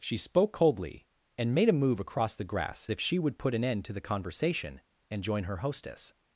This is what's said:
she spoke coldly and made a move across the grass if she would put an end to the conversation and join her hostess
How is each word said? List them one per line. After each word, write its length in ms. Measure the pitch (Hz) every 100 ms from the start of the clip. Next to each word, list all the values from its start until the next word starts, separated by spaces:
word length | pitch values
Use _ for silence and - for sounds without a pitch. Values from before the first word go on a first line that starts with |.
she 160 | - 117
spoke 340 | - 175 208
coldly 540 | - 165 110 85 - _ _ _ -
and 160 | 117
made 160 | 139 226
a 40 |
move 260 | 156 135 107
across 340 | 98 - 110
the 100 | -
grass 460 | 92 98 78 - -
if 100 | 101
she 200 | - 180
would 180 | 151 -
put 160 | 139
an 100 | 117
end 200 | 127 110
to 80 | -
the 80 | 98
conversation 800 | - 101 90 - 156 165 80 67 _ _ _
and 120 | 104
join 220 | 95 104
her 140 | 92 95
hostess 540 | 139 143 - - - _ _